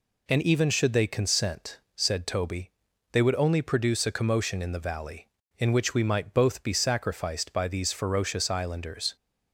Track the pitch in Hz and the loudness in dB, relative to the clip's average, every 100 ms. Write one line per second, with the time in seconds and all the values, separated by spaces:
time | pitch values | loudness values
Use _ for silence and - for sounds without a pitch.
0 | _ _ - 131 170 156 156 - 135 117 | _ _ -2 0 4 4 2 2 2 4
1 | 110 - 98 - 101 80 - - _ - | 2 0 0 0 0 -4 -14 -18 _ -4
2 | - 98 87 101 87 90 90 _ _ _ | -2 -2 -2 -4 -2 -6 -10 _ _ _
3 | _ 120 120 131 151 160 - 131 117 117 | _ 4 4 4 2 2 2 2 2 2
4 | 113 - 113 113 - 95 87 87 85 80 | -2 0 0 0 0 -4 -4 -4 -4 -6
5 | 78 - _ _ _ _ 117 120 - 123 | -8 -14 _ _ _ _ 2 2 2 0
6 | 110 104 - - 131 - - 95 - 120 | 2 0 0 2 2 2 -4 -2 0 -2
7 | - - 87 80 - 90 92 95 90 - | -4 -6 -6 -6 -6 -4 -2 -2 -4 -4
8 | 98 98 95 95 - 92 90 85 85 85 | -2 0 -2 -2 -2 -2 -4 -6 -10 -8
9 | - - _ _ _ | -8 -8 _ _ _